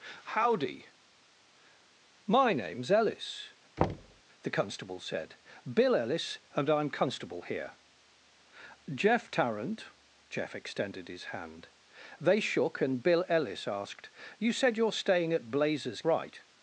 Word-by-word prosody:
"Howdy." 235 -2 +1 1.4
"My 240 +2 +6
name's 125 -7 -5
Ellis," 415 - +1 0.9
the - - -3
constable - - -4
said. - - -6 0.3
"Bill 240 +2 +5
Ellis 165 - 0 0.2
and 145 0 +1
I'm 150 -1 +3
constable - - -3
here." - - -6 1.2
"Jeff 230 - +3
Tarrant," 110 -2 -2 0.4
Jeff - - -6
extended 95 -3 -6
his 90 - -9
hand. 80 0 -12 0.5
They 185 +4 +5
shook 200 - +1
and 130 -2 0
Bill 175 0 +5
Ellis 165 -2 0
asked, 100 0 -6 0.3
"You 230 +2 +2
said 250 -1 +3
you're 225 -3 +3
staying 175 -4 +2
at 120 -9 -2
Blazer's 150 0 0
right." - - 0
170 Hz, 115 wpm, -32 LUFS, -, 1.4 s, My